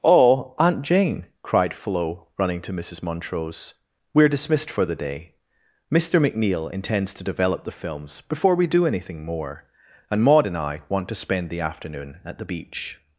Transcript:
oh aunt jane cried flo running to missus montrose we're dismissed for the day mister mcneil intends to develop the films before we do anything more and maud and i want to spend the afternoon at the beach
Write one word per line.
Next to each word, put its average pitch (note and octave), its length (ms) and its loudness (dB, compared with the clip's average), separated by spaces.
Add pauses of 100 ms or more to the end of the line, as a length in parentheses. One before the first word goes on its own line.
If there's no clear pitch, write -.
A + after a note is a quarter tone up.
oh C3+ 540 6
aunt D#3+ 240 2
jane E3+ 460 0 (160)
cried F2+ 320 0
flo F2 520 -4 (120)
running F2+ 220 0
to F#2+ 120 -8
missus F2 300 -6
montrose E2 720 -6 (400)
we're D3+ 140 8
dismissed D3 420 2
for G2+ 120 0
the E2 120 -2
day D2+ 400 -8 (560)
mister E3 280 4
mcneil G2+ 520 0
intends G2 460 -2
to F#2 100 -12
develop F#2 400 0
the - 80 -8
films D2 480 -10
before F3+ 340 2
we F3 140 0
do F3 180 4
anything F2+ 380 -4
more D#2 400 -6 (440)
and G#2+ 140 2
maud C#3 240 6
and F2 120 -4
i D2+ 300 -4
want F#2+ 220 -2
to A2 60 -4
spend F2+ 340 -2
the E2+ 120 -4
afternoon D2+ 640 -8
at E2 120 -10
the A2 80 -10
beach - 560 -10 (200)